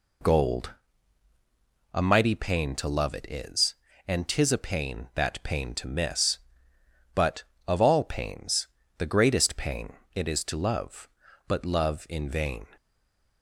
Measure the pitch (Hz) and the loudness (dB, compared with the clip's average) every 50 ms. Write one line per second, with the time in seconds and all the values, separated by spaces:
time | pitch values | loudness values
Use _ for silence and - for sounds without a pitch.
0 | _ _ _ _ - - 82 78 71 62 62 60 - - - _ _ _ _ _ | _ _ _ _ 2 4 4 4 4 2 0 -4 -6 -10 -16 _ _ _ _ _
1 | _ _ _ _ _ _ _ _ _ _ _ _ _ _ _ _ _ _ - 82 | _ _ _ _ _ _ _ _ _ _ _ _ _ _ _ _ _ _ -2 0
2 | 92 95 101 110 113 113 107 - - - 92 82 78 69 67 - - 73 71 71 | 4 6 6 6 6 4 0 0 -2 -2 0 0 0 -2 -4 -4 -4 -2 0 0
3 | 73 71 - - - - - 67 - - - - - - - _ _ _ _ _ | 0 0 -2 -8 -10 -10 -10 -10 -10 -6 0 0 0 0 0 _ _ _ _ _
4 | _ - 92 87 87 - - - 147 143 131 - - - 98 80 71 67 60 55 | _ -2 -2 -2 -2 -2 2 2 4 4 2 0 -2 -4 -4 -4 -4 -4 -6 -8
5 | 62 - _ - 71 62 - - _ - 82 71 67 60 58 - - 64 67 82 | -12 -8 _ -2 -2 -2 -2 -8 _ -4 -4 -4 -4 -4 -8 -8 -8 -4 -4 -2
6 | 85 65 - - - - - - - _ _ _ _ _ _ _ _ _ _ _ | -2 -2 0 0 0 0 0 -4 -10 _ _ _ _ _ _ _ _ _ _ _
7 | _ _ _ 95 87 78 - - - _ _ _ _ - 90 87 107 135 165 156 | _ _ _ 2 2 2 0 -4 -20 _ _ _ _ -2 2 4 6 6 4 4
8 | 117 - - - 60 52 - - - - - - - _ _ _ _ _ _ - | 0 -2 -6 -6 -6 -8 -8 -12 -8 -6 -6 -6 -6 _ _ _ _ _ _ -6
9 | 85 76 92 101 113 135 123 87 - - - - - 71 65 57 57 - - - | -4 0 4 4 4 4 4 2 2 0 0 -4 -6 -6 -6 -6 -8 -12 -14 -20
10 | _ _ _ 95 85 82 78 71 - - - 78 82 107 117 - 50 - - - | _ _ _ -4 -4 -2 -2 -4 -4 -4 -4 -2 0 0 0 -2 -4 -8 -14 -20
11 | - _ _ _ _ - - _ _ _ 98 - - 90 87 85 80 78 78 78 | -20 _ _ _ _ -20 -20 _ _ _ -2 -2 0 0 2 2 2 2 0 -2
12 | - - 85 80 76 71 73 80 78 71 64 50 52 - - _ _ _ _ _ | -8 -8 -6 -4 -4 -2 0 0 0 -2 -4 -6 -10 -16 -20 _ _ _ _ _
13 | _ _ _ _ _ _ _ _ | _ _ _ _ _ _ _ _